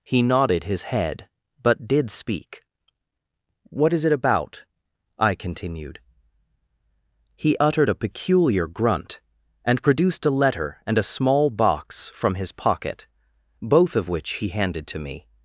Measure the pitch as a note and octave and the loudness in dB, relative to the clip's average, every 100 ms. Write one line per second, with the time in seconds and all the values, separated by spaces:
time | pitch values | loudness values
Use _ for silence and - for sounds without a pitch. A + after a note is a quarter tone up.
0 | - B2+ A#2+ C3 C3+ F2 F#2+ F#2+ - B2 | 0 2 4 2 2 0 0 -4 -2 -4
1 | D#2+ C#2+ - _ _ _ A#2 A#2 A2+ C#3+ | -4 -6 -16 _ _ _ 0 0 0 -2
2 | B2 - - F#2+ - - _ _ _ _ | 0 -4 -4 -8 -8 -20 _ _ _ _
3 | _ _ _ _ _ _ _ - D#3 E3 | _ _ _ _ _ _ _ -2 0 2
4 | D#3 C#3+ C3+ G2 D2 - _ _ _ _ | 0 0 2 0 -2 -14 _ _ _ _
5 | _ - A2 F#2 F#2 E2+ F2 E2 D2 - | _ 0 0 0 -6 -8 -8 -10 -12 -16
6 | _ _ _ _ _ _ _ _ _ _ | _ _ _ _ _ _ _ _ _ _
7 | _ _ _ _ D#3 - D3+ D#3 C3 F#2 | _ _ _ _ -2 2 0 2 0 0
8 | G#2+ - - F#3 E3 F#2+ E2 F2 A#2 F2 | -4 -6 0 2 4 2 -2 -2 0 0
9 | - - _ _ _ _ - B2+ D3 C3+ | -6 -14 _ _ _ _ -2 0 2 2
10 | F#3 - D3+ C3+ C#3 F2+ D2 - - G#2+ | 0 0 0 2 0 0 -8 -8 -2 0
11 | - - C3 C#3 D3 A2 G#2+ D2+ - - | 0 0 2 2 2 2 2 2 -4 -6
12 | - - A2 F#2 F#2+ - A#2 F2+ - - | -6 -2 -2 0 -6 -2 0 0 -4 -10
13 | - _ _ _ _ _ A2+ D3+ F3+ A2+ | -16 _ _ _ _ _ 2 4 4 0
14 | F2 E2+ - - G#2 G#2 F#2+ D#2+ D2+ D#2+ | -2 -4 -6 -6 -6 -2 -2 -4 -8 -8
15 | D2 C#2+ _ _ | -10 -12 _ _